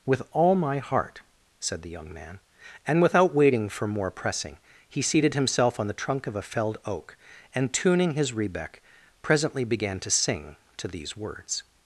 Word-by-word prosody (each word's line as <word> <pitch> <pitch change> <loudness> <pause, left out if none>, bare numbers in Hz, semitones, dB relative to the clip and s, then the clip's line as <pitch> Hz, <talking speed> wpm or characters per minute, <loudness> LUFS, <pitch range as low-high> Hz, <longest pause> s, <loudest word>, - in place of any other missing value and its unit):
"With 130 -3 +1
all 175 +5 +5
my 140 -6 0
heart," 130 - -3 0.4
said 80 - -4
the 85 - -12
young 85 -2 -13
man, 85 +5 -15 0.5
and 160 +5 +4
without 180 0 +5
waiting 130 -8 +5
for 110 +2 -5
more 105 -3 -3
pressing - - -5 0.3
he 140 - -4
seated 150 +2 +3
himself 125 -3 +2
on 110 - -1
the 105 - -4
trunk 135 +4 -4
of - - -7
a 100 - -4
felled 110 +2 -4
oak, - - -8 0.4
and 130 0 -1
tuning 180 -4 +3
his 145 -5 0
rebeck, 105 -4 -6 0.4
presently 155 -4 +2
began 110 -5 -2
to - - -9
sing 75 0 +2 0.2
to - - -6
these 85 -5 -9
words. - - -6
125 Hz, 175 wpm, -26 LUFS, 105-150 Hz, 0.5 s, all